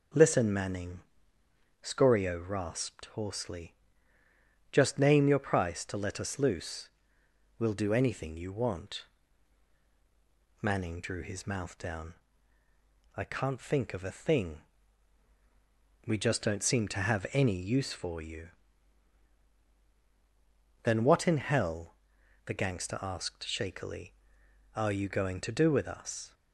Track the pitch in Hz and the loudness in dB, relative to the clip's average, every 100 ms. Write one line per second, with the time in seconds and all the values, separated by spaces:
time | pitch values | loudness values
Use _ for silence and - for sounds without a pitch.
0 | _ 147 156 139 110 98 95 92 87 90 | _ 8 8 8 2 2 -2 -4 -8 -12
1 | - _ _ _ _ _ _ _ - - | -18 _ _ _ _ _ _ _ -10 4
2 | 135 110 92 87 87 98 87 - - - | 4 6 2 -4 -6 -6 -6 -8 -10 -12
3 | - - 104 - - 87 82 _ _ _ | -12 -8 -6 -6 -10 -10 -12 _ _ _
4 | _ _ _ _ _ _ _ - 127 - | _ _ _ _ _ _ _ 4 4 6
5 | 139 147 143 139 - 139 90 - - 107 | 8 8 8 4 4 2 2 -4 -8 -4
6 | 98 - 104 - 135 85 - - - _ | -4 -4 -8 0 0 0 -6 -12 -14 _
7 | _ _ _ _ _ _ 113 98 104 110 | _ _ _ _ _ _ -2 0 2 4
8 | 131 98 78 80 90 98 120 85 101 - | 2 0 -10 -8 -10 -2 -2 -2 -8 -14
9 | - _ _ _ _ _ _ _ _ _ | -14 _ _ _ _ _ _ _ _ _
10 | _ _ _ _ _ _ 110 98 87 85 | _ _ _ _ _ _ -2 0 -2 -8
11 | - 90 80 92 - 98 85 - 90 82 | -8 -8 -8 -10 -6 -6 -8 -10 -10 -8
12 | 80 - _ _ _ _ _ _ _ _ | -12 -16 _ _ _ _ _ _ _ _
13 | _ - 98 - 135 131 - 147 110 92 | _ -10 -8 -4 -4 -4 -2 -2 0 -6
14 | 92 - - 151 87 73 _ _ _ _ | -8 -6 0 2 0 -8 _ _ _ _
15 | _ _ _ _ _ _ _ _ _ _ | _ _ _ _ _ _ _ _ _ _
16 | - 107 117 107 113 101 - 123 101 104 | -4 0 0 0 -2 0 0 0 0 -2
17 | 98 107 95 139 131 92 92 131 135 - | 0 0 0 2 2 0 0 -2 -2 -8
18 | 90 82 80 80 82 _ _ _ _ _ | -6 -6 -8 -12 -16 _ _ _ _ _
19 | _ _ _ _ _ _ _ _ _ _ | _ _ _ _ _ _ _ _ _ _
20 | _ _ _ _ _ _ _ _ - 113 | _ _ _ _ _ _ _ _ 0 2
21 | 117 170 - 151 - 143 87 82 82 _ | 4 4 4 0 2 0 0 -4 -12 _
22 | _ _ _ _ - 104 98 90 - 113 | _ _ _ _ -10 -4 -4 -4 -8 -6
23 | 98 90 - _ - - 98 - 98 90 | -6 -6 -8 _ -8 -6 -6 -8 -10 -10
24 | 90 _ _ - _ _ _ - 107 101 | -12 _ _ -20 _ _ _ -4 -2 0
25 | 98 - 95 90 - 113 160 135 90 87 | -2 -2 -2 -4 -6 2 4 4 0 -10
26 | - - - _ _ | -12 -12 -14 _ _